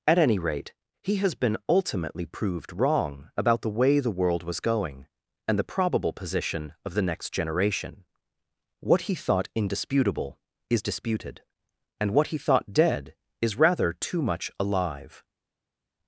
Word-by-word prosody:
At 160 +3 +7
any 125 - +5
rate 80 -4 -3 0.3
he 205 +2 +1
has 195 -3 +1
been 115 -3 0
ultimately 95 - +1
proved 90 -4 -5
wrong 85 - 0
about 115 0 +3
the 110 -2 -3
way 135 +5 +5
the 120 -9 -1
world 90 -2 +1
was 85 +1 -4
going, 85 -12 -2 0.4
and 110 - +2
the 100 - -2
probable 185 -2 +1
position 75 -2 -3
of - - -6
the 105 - +2
next 85 -4 -3
generation. 95 +3 -1 0.8
What - - +4
he - - -2
thought - - 0
indisputable 105 - 0 0.3
is 115 -2 +2
disputed; 110 +1 -4 0.6
and 105 0 0
what 150 +2 +5
he 155 - -4
thought 130 -9 +2
dead - - +3 0.3
is 115 +3 0
rather 160 - +5
too 160 - -2
much 95 -9 -1
alive. 90 -9 -2
105 Hz, 150 wpm, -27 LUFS, 85-130 Hz, 0.8 s, At